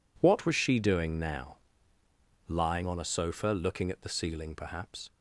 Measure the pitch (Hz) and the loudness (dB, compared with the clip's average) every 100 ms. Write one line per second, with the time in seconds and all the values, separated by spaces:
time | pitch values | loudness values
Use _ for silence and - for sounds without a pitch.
0 | _ - 165 208 170 156 - 123 104 92 | _ 4 6 6 2 0 2 2 4 2
1 | 82 80 80 71 65 - _ _ _ _ | 2 -2 -2 -4 -10 -18 _ _ _ _
2 | _ _ _ _ - 85 82 85 90 87 | _ _ _ _ -4 0 2 0 -2 -4
3 | 80 - 85 - 107 101 90 - 90 - | -4 -2 -2 -2 -2 0 -2 -2 -4 -4
4 | - - 85 80 80 76 78 85 85 - | -8 -6 -4 -4 -8 -10 -10 -10 -10 -14
5 | - _ | -18 _